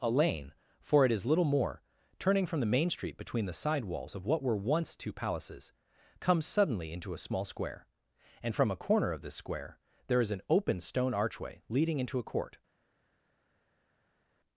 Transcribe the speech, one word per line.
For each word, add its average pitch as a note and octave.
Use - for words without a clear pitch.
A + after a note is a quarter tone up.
A A#2+
lane, A2+
for C#3+
it A#2+
is G#2
little E3
more, C#3
turning G3
from D#3+
the A2
main D#3
street -
between -
the F#2+
side D3
walls D#2+
of F#2
what C#3
were B2
once C3
two -
palaces, E2+
comes E3
suddenly G#2+
into F2
a D#2
small G2
square, -
and A#2
from A#2+
a F#2
corner F3
of D2+
this D#2
square D2
there B2
is G#2+
an F#2+
open D3
stone B2+
archway G#2
leading D3+
into B2+
a A#2+
court. -